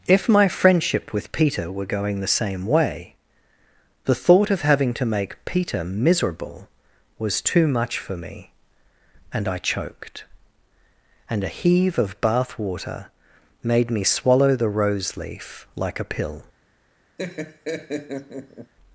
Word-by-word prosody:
If 190 +2 +5
my 205 -3 +7
friendship 185 -7 +3
with 105 - -4
Peter 140 - 0
were 100 +1 -5
going 100 0 -3
the 95 - +3
same 95 -4 -4
way, 155 +7 0 0.9
the 130 - +3
thought 180 - +6
of 200 -3 +1
having 140 -4 +3
to 130 - -2
make 105 -4 -4
Peter 180 - -2
miserable 105 - -1 0.5
was 110 -3 -1
too 170 -3 +4
much 120 -4 -1
for 95 - -7
me, 85 -1 -12 0.8
and - - -3
I - - -2
choked, - - -5 1.0
and 105 -4 -2
a 95 - -5
heave 180 0 +2
of 100 -1 -2
bath 125 +3 0
water 95 -5 -7 0.5
made 120 0 +1
me 105 -4 -1
swallow 130 +6 +5
the 115 -3 0
rose 105 -2 -1
leaf - - -11
like - - -4
a - - -4
pill. - - -6
120 Hz, 130 wpm, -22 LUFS, 100-160 Hz, 1.0 s, my